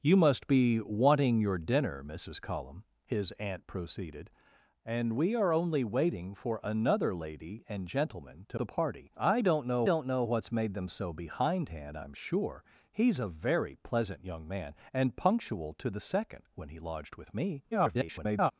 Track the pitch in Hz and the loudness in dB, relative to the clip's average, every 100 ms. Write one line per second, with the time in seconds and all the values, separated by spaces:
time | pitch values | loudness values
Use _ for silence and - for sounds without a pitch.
0 | 143 190 156 123 - 135 123 113 104 104 | 6 8 8 4 4 4 6 2 0 4
1 | 131 147 135 117 104 90 80 131 123 69 | 6 6 4 4 4 0 2 2 2 -4
2 | 71 87 - 78 - 82 67 82 - _ | -8 -8 -8 -8 -4 -6 -6 -14 -18 _
3 | _ 110 92 - 104 92 - 95 85 - | _ -2 -2 -4 -6 -6 -6 -6 -4 -6
4 | 87 73 98 _ _ _ _ _ 117 117 | -6 -10 -14 _ _ _ _ _ -4 -2
5 | 117 113 175 233 190 160 175 151 117 117 | 0 2 0 2 2 2 2 0 2 2
6 | 170 98 90 101 120 110 104 110 117 208 | 2 0 -8 -6 -4 -2 0 2 2 2
7 | 143 90 80 76 80 107 - 104 90 135 | 0 -2 -6 -8 -10 -10 -8 -8 -4 -2
8 | 156 113 123 82 98 110 120 - 156 139 | -2 -4 -12 -16 -10 -6 -4 -2 -2 -4
9 | - - 131 233 196 156 123 123 120 165 | -14 -2 0 2 4 2 2 2 4 2
10 | 131 131 117 117 - 117 110 98 90 - | 2 0 2 0 0 0 0 -2 -4 -4
11 | 92 82 85 - 139 185 160 82 71 73 | -4 -4 -8 0 2 2 -2 -6 -8 -10
12 | 71 71 - 185 151 67 _ - _ - | -10 -12 -4 -2 -2 -6 _ -20 _ 2
13 | 247 147 104 78 113 165 87 67 - 117 | 2 2 -2 -2 0 2 0 -8 -2 0
14 | 107 85 92 82 80 95 76 - - 131 | 0 -4 -8 -8 -6 -6 -6 -12 -6 -2
15 | 131 - 185 233 - 101 78 - - 98 | 0 2 2 2 -2 -4 -4 -4 -4 -4
16 | - 196 226 - _ - 76 80 82 80 | -2 -2 -2 -14 _ -14 -12 -8 -6 -6
17 | 76 - 76 107 190 143 _ 220 147 98 | -8 -14 -8 -4 -4 -6 _ 0 2 2
18 | 82 - 107 147 175 | -4 -4 -2 2 2